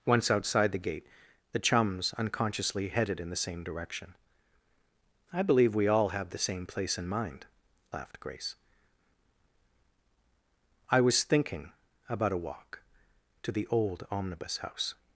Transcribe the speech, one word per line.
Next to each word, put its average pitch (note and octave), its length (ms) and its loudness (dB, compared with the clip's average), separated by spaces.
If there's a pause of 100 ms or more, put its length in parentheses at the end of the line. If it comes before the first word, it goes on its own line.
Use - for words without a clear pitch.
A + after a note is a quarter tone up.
Once A#2+ 260 4
outside G#2 400 2
the G2 60 -4
gate, F2 300 -6 (440)
the A2+ 80 -2
chums G2+ 580 2
unconsciously G#2 720 -4
headed G2 300 -2
in E2+ 100 -8
the F2 60 -6
same F2 280 -6
direction. E2+ 520 -10 (1160)
"I F3 80 -2
believe B2+ 340 6
we G#2 120 4
all G#2+ 220 6
have F#2+ 200 -6
the - 80 -8
same F#2 280 -4
place F#2+ 320 -4
in F2+ 100 -6
mind," G2 380 -4 (480)
laughed - 260 -12
Grace. - 360 -10 (2250)
"I B2+ 120 6
was B2 220 4
thinking F2+ 480 0 (380)
about G#2 220 0
a F#2+ 60 -2
walk - 440 -10 (600)
to - 80 -4
the G#2+ 160 -4
old G#2+ 440 0
Omnibus F#2+ 460 -6
House." - 380 -8 (200)